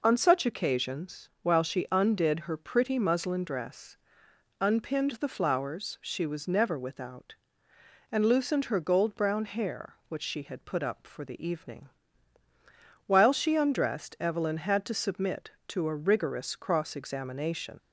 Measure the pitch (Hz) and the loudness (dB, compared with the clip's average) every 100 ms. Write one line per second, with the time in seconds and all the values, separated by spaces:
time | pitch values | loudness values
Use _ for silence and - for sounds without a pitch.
0 | 220 240 - 359 247 - 160 127 127 139 | 4 6 6 6 4 0 0 0 0 -6
1 | 185 - - _ 175 165 160 185 - 190 | -8 -14 -20 _ 4 4 4 -2 0 2
2 | 208 196 160 160 170 160 - 247 254 262 | 2 4 2 2 -2 -8 0 0 2 0
3 | 190 170 185 180 175 135 127 - - - | 2 0 0 -4 -4 -6 -6 -12 -20 -20
4 | _ _ _ _ _ _ 196 226 - 277 | _ _ _ _ _ _ 0 0 0 0
5 | 277 233 269 - 160 131 139 170 - - | 0 -2 -6 0 0 2 -2 -8 -10 -12
6 | - - 160 147 175 185 226 147 127 139 | -10 -4 -2 -2 0 0 2 0 -6 -8
7 | 127 127 - - _ _ _ - - - | -10 -12 -18 -20 _ _ _ -20 -20 -20
8 | _ 220 214 254 254 294 - 202 165 180 | _ 2 4 4 2 -2 0 -2 4 4
9 | 214 - 202 208 214 208 196 117 - - | 4 2 0 0 -4 -4 -4 -4 -12 -18
10 | _ 156 - 151 139 131 - 180 139 - | _ -8 -6 -8 -8 -12 -6 -4 -2 -6
11 | - - 175 - 170 170 - 120 139 _ | -14 -12 -10 -6 -6 -6 -8 -14 -16 _
12 | _ _ _ _ _ _ _ _ - - | _ _ _ _ _ _ _ _ -20 -20
13 | - 190 220 277 320 311 294 247 123 131 | 4 6 6 6 0 2 2 0 -2 -4
14 | - - 170 165 160 156 170 202 202 220 | -12 -6 -4 -2 -2 -2 0 -2 0 -4
15 | - 185 190 139 - _ - - 156 151 | -4 -2 -4 -4 -10 _ -8 -4 -2 -2
16 | 160 214 147 123 - - - 165 151 143 | 2 2 0 -4 -8 -10 0 0 0 -10
17 | - 135 131 131 156 170 - - _ | -6 -6 -6 -4 -4 -4 -8 -14 _